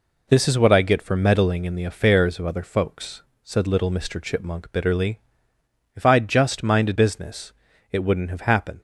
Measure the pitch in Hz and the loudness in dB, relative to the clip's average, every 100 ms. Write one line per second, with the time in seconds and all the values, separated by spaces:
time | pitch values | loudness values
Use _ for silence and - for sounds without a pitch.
0 | _ _ _ 131 - 127 113 98 95 98 | _ _ _ 2 2 2 4 4 4 -2
1 | - 92 101 101 92 87 90 87 87 - | 0 0 2 2 2 0 -6 -6 -8 0
2 | 110 98 87 85 87 90 - 107 87 - | 4 4 2 -2 -6 -6 -4 -4 -4 -8
3 | - - _ _ - 110 95 95 90 92 | -18 -18 _ _ -6 -4 0 0 0 -4
4 | - 87 - - 87 85 - 90 90 90 | -6 -10 -6 -6 -6 -10 -8 -4 -2 -2
5 | 95 110 _ _ _ _ _ _ _ - | -2 -6 _ _ _ _ _ _ _ 0
6 | 127 127 107 127 135 - 110 107 107 98 | 2 4 2 0 0 -2 0 2 2 2
7 | 110 - 82 - - _ _ _ _ 98 | 0 0 -14 -14 -20 _ _ _ _ -4
8 | 92 92 90 87 - 110 - 76 | -2 -2 -2 -6 -2 -2 -2 -14